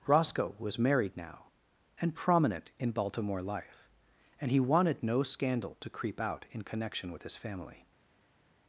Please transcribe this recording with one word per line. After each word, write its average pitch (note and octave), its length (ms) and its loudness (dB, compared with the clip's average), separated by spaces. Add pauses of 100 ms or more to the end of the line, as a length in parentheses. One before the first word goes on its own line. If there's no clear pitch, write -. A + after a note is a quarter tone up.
Roscoe C#3+ 500 4
was G#2+ 220 -4
married A#2+ 380 4
now E2 300 -14 (540)
and E3 140 0
prominent C#3+ 640 2
in A#2+ 140 -2
Baltimore G2+ 500 -2
life, - 460 -8 (500)
and C#3 100 -4
he C3+ 100 4
wanted D3+ 440 4
no A#2+ 220 2
scandal B2+ 560 -2
to A2+ 100 -10
creep - 320 -6
out G2+ 300 -4
in A2+ 100 -8
connection A2 500 -6
with D#2+ 120 -12
his - 120 -10
family. F#2 500 -10 (840)